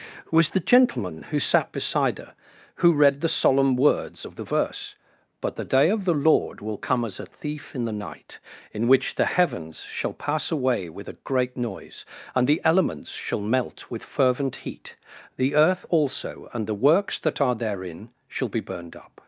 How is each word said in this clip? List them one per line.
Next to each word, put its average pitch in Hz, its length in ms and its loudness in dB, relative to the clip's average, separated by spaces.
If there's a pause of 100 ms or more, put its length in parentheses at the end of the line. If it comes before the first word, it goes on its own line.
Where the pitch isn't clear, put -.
(300)
was 160 180 4
the - 100 0
gentleman 131 640 4
who 151 160 -2
sat 151 320 2
beside 139 460 0
her - 160 -14 (420)
who 170 180 4
read 143 280 6
the 160 80 0
solemn 135 460 4
words 120 500 2
of - 140 -10
the 110 80 -6
verse: - 500 -4 (460)
"But - 160 -4
the - 80 -6
day 135 240 2
of 208 160 -2
the 180 80 2
Lord 135 480 2
will 107 160 -4
come 123 260 0
as 110 160 -6
a 101 60 -8
thief - 500 -8
in 123 100 0
the 113 80 -2
night; 101 460 -8 (340)
in 117 140 0
which 131 280 4
the 120 100 0
heavens 104 560 -2
shall - 320 -6
pass - 380 -4
away 127 380 0
with 87 200 -8
a 92 160 -12
great 127 320 0
noise, 98 480 -6 (300)
and 123 120 2
the 151 160 2
elements 147 480 2
shall - 300 -6
melt 104 500 -2
with 113 140 -6
fervent 131 520 0
heat, - 380 -10 (420)
the 135 180 0
earth 165 340 2
also 110 640 -2
and 110 140 -2
the 110 80 -2
works 147 440 2
that - 220 -2
are 123 140 2
therein 98 560 -4 (180)
shall 123 200 -4
be 113 120 -2
burned 87 340 -8
up. - 160 -18 (160)